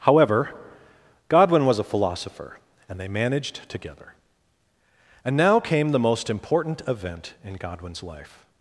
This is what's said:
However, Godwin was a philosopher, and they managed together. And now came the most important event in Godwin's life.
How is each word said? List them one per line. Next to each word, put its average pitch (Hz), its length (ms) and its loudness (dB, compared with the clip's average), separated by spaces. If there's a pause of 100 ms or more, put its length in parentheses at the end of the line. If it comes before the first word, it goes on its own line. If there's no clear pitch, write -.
However, 135 480 4 (800)
Godwin 170 380 6
was 123 100 2
a 104 60 -2
philosopher, - 720 -4 (320)
and 92 100 -12
they 92 80 -10
managed 120 640 -4
together. - 460 -14 (1120)
And 131 100 0
now 196 240 4
came 151 300 0
the 139 100 2
most 117 300 0
important 156 580 -2
event 90 460 -8 (100)
in 98 120 -10
Godwin's 87 480 -12
life. 78 400 -18 (160)